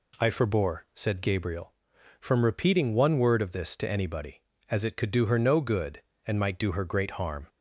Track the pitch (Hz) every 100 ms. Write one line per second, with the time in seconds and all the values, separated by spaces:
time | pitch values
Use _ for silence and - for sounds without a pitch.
0 | _ - 117 - 117 107 95 80 _ -
1 | 110 95 104 95 87 85 - _ _ _
2 | - _ - 123 117 - 180 185 127 110
3 | 147 151 120 117 95 92 85 - 107 101
4 | 92 82 71 - _ _ _ 107 110 -
5 | 110 120 110 117 120 156 127 101 73 76
6 | _ _ - 104 101 92 104 87 87 101
7 | 98 - 87 73 71 _